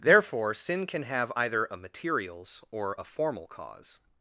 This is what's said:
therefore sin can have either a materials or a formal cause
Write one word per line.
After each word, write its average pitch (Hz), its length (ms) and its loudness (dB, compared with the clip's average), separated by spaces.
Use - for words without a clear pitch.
therefore 120 520 6
sin 185 320 -2
can 156 160 -4
have 123 320 -2
either 113 300 2
a 101 100 -8
materials 92 960 -4
or 101 280 -2
a 92 60 -8
formal 127 420 -4
cause - 520 -16